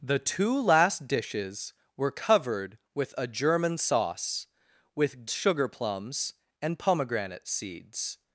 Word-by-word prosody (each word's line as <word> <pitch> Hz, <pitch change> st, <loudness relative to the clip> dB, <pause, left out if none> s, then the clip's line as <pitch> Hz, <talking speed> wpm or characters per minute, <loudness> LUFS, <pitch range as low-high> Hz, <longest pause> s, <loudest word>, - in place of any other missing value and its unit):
The 140 Hz, +1 st, +2 dB
two 195 Hz, -, +1 dB
last 170 Hz, -, +6 dB
dishes 100 Hz, -4 st, -3 dB, 0.2 s
were 140 Hz, +1 st, 0 dB
covered 115 Hz, -, +2 dB, 0.2 s
with 140 Hz, -2 st, -2 dB
a 125 Hz, -, -2 dB
German 165 Hz, +8 st, +2 dB
sauce, -, -, 0 dB, 0.5 s
with 135 Hz, -6 st, -1 dB
sugar 150 Hz, -10 st, +2 dB
plums, 105 Hz, +7 st, -4 dB, 0.3 s
and 160 Hz, +2 st, -2 dB
pomegranate 120 Hz, -, 0 dB
seeds... -, -, -5 dB
140 Hz, 115 wpm, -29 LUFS, 115-170 Hz, 0.5 s, last